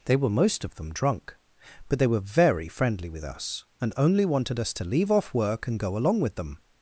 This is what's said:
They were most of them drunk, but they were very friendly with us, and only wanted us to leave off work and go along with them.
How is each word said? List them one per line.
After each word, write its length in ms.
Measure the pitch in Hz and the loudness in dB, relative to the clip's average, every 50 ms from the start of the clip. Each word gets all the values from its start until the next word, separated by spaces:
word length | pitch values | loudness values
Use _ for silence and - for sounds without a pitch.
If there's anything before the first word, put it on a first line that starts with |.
| _ | _
They 100 | - 127 | 2 2
were 140 | 139 139 117 | 2 4 2
most 340 | 101 120 180 214 - - - | 4 4 4 2 2 -2 -8
of 120 | 87 - | -10 -10
them 180 | - 80 80 | -10 -10 -8
drunk, 440 | 82 - 131 139 120 - _ - - _ _ _ _ _ - - - - - | -4 -2 0 0 0 -2 _ -18 -20 _ _ _ _ _ -20 -20 -20 -20 -4
but 120 | - 143 127 | -4 0 2
they 80 | 135 | 4
were 120 | 120 113 104 | 2 2 0
very 500 | 98 101 104 160 175 156 98 80 82 82 | -2 0 4 6 6 6 4 2 -4 -8
friendly 400 | - - 131 120 110 87 85 85 | -2 0 0 0 0 -2 -6 -8
with 140 | 80 80 78 | -8 -8 -8
us, 420 | 71 71 - - - - - - _ _ _ | -10 -10 -10 -10 -10 -10 -12 -14 _ _ _
and 120 | - - - | -6 -4 0
only 300 | - 139 165 190 202 202 | 2 2 2 4 2 2
wanted 340 | 180 147 135 123 - 131 117 | 2 0 -2 -2 -2 -4 -4
us 140 | 113 - - | -4 -6 -4
to 100 | - 98 | -6 -4
leave 260 | 87 110 151 202 202 | -2 0 0 2 4
off 220 | 214 208 - - - | 2 2 0 0 -2
work 340 | 120 107 101 110 - - | 0 0 0 -2 -4 -4
and 120 | 123 117 101 | -4 -4 -2
go 180 | 104 92 95 | -2 -4 -2
along 220 | 107 123 165 233 220 | 0 0 0 2 2
with 160 | 160 107 - | 0 -2 -2
them. 260 | - 85 76 73 - _ _ _ _ | -6 -8 -8 -10 -14 _ _ _ _